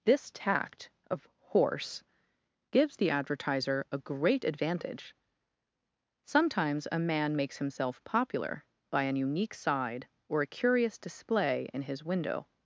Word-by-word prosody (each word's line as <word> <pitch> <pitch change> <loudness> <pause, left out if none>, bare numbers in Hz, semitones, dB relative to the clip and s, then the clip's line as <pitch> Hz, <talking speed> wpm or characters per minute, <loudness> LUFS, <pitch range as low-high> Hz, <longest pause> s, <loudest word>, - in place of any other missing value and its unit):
This 285 - +5
tact, 485 -1 -1 0.2
of - - -4
horse, - - +1 0.7
gives 280 +2 +5
the 195 -6 +3
advertiser 140 -1 0
a 140 - -1
great 150 - +1
advantage. 155 +3 -3 1.1
Sometimes 160 - +3
a 165 - +1
man 155 -2 +1
makes 140 -2 -1
himself 135 -2 -3
popular 235 +3 -1 0.2
by 140 - +2
an 135 0 0
unique 145 +11 0
side 130 -2 -1 0.2
or 150 - +2
a 145 - +1
curious 245 - +3
display 195 - -1
in 135 +2 -4
his 140 +1 -6
window. 175 0 -2
150 Hz, 130 wpm, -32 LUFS, 140-200 Hz, 1.1 s, This